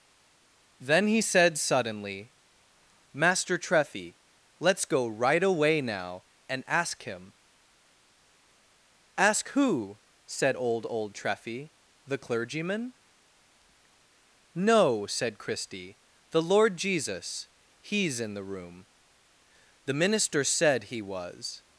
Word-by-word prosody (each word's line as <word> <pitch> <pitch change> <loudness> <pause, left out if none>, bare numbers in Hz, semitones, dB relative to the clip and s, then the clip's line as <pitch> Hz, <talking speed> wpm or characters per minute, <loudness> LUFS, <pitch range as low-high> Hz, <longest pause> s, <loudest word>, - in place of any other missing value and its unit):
Then 160 +10 +4
he 220 +1 +3
said 175 -5 +5
suddenly, 105 -7 -2 0.8
"Master 180 +4 +2
Treffy, 100 - -1 0.4
let's 190 +5 +3
go 125 - 0
right 120 - +2
away 155 -5 +3
now 95 -7 -7 0.2
and 130 -1 -5
ask 170 +3 -1
Him." 95 +2 -13 1.8
"Ask 210 +2 +4
who?" 115 - 0 0.3
said - - 0
old 115 -2 -3
old 110 -3 -5
Treffy, 120 +8 -7 0.3
"the 140 +1 -4
clergyman?" 160 - -5 1.6
"No," 185 - +4
said - - -3
Christie, 95 +2 -8 0.3
"the 160 - +2
Lord 200 +3 +4
Jesus. 175 -5 -3 0.3
He's 180 - -1
in 110 -3 -6
the 100 -1 -9
room, 90 -2 -13 1.0
the 135 - -2
minister 175 -3 +2
said 155 +3 +3
He 115 -4 -8
was. 95 -3 -10
140 Hz, 100 wpm, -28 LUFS, -, 1.8 s, said